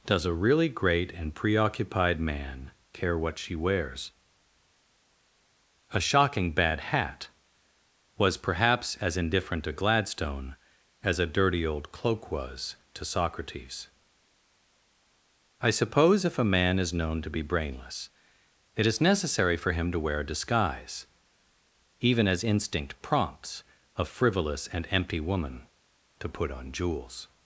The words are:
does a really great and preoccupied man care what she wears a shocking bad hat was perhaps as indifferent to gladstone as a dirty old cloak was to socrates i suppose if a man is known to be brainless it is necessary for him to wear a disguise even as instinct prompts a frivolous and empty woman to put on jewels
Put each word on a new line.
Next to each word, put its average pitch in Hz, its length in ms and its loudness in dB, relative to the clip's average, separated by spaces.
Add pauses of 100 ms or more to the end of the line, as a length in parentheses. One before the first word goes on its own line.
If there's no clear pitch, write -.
does 90 200 2
a 87 80 2
really 127 340 4
great 90 460 2
and 80 200 -6
preoccupied 104 840 2
man 67 520 -4 (200)
care 87 260 -2
what 80 200 -2
she - 180 -8
wears 80 560 -2 (1800)
a 104 60 4
shocking 113 540 2
bad 80 260 4
hat - 480 -4 (920)
was 95 180 4
perhaps 117 640 0
as 87 160 -2
indifferent 87 500 0
to 78 60 -2
gladstone 73 840 -2 (480)
as 90 160 2
a 87 80 2
dirty 90 400 2
old 76 240 -4
cloak - 400 -4
was 65 460 -8 (180)
to - 100 -10
socrates - 840 -6 (1700)
i 120 80 4
suppose 165 560 4
if 170 140 -2
a 107 140 4
man 90 260 4
is 87 140 0
known 80 280 0
to - 80 -8
be 78 140 -4
brainless 73 680 -4 (680)
it 110 120 2
is 110 140 0
necessary 151 560 2
for 90 140 -2
him 85 200 0
to 85 80 -2
wear 76 220 -2
a 71 40 -4
disguise 85 800 -4 (920)
even 120 280 4
as 90 160 2
instinct 101 600 -2
prompts - 600 -2 (340)
a 90 80 0
frivolous 87 640 0
and 85 220 -4
empty 90 300 0
woman 78 480 -4 (520)
to - 80 -8
put 73 220 -4
on 65 220 -10
jewels 78 560 -6 (180)